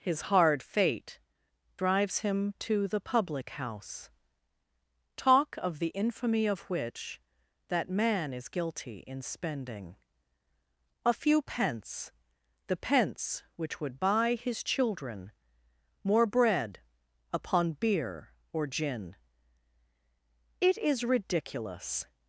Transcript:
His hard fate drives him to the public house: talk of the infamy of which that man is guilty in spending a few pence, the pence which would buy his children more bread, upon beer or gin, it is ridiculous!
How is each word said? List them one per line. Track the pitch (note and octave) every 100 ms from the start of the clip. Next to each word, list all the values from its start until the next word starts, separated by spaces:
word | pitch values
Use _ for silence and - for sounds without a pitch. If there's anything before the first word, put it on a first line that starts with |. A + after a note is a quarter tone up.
His | G3 D#3 -
hard | G3 E3 C#3+
fate | - G#3 F3+ A2+ - - _ _ _ _ _ -
drives | F#3 F#3+ G3+ -
him | G#3 G3 G3+ -
to | - G#3 G3
the | G#3
public | - A#3+ F3 C#3+ -
house: | - B2+ G#2 - - - _ _ _ _ _ _ _ _ _ _
talk | - - C4 D4+ -
of | F3+ D3+
the | E3
infamy | F#3+ A3+ - A#3+ A3 G#3+
of | G3
which | - F3 A#2+ - - - _ _ _ _ _
that | F3 -
man | F#3 A3+ G3+ D3
is | B2+ -
guilty | F3+ E3 - C3 G#2
in | - C3+
spending | - - E3 C#3+ B2+ G#2+ F2 - _ _ _ _ _ _ _ _ _ _
a | -
few | - D4+ D4+
pence, | - - F#3+ A2+ - - - _ _ _ _ _ -
the | F#3
pence | - C4+ E3 - - - _ -
which | D#3+ -
would | C#3+ B2+
buy | F#3+ G#3+ A#3
his | A#3+ B3+ A3+
children | - - B3 F#3+ C3+ G#2 F#2 _ _ _ _ _ _ _
more | F#3+ A3 A3+
bread, | B3 A#3 E3+ G#2+ - _ _ _ _ _
upon | E3+ - F3+ E3+
beer | D3+ A3+ F#3+ A2+ D#2+ - _ _
or | D#3+ D3
gin, | C3+ D3+ A#2+ F2+ - _ _ _ _ _ _ _ _ _ _ _ _ _ _
it | F4+ F#4
is | D4+ B3+
ridiculous! | A#3+ B3 - F3 - C3+ G#2+ F2+ - - - _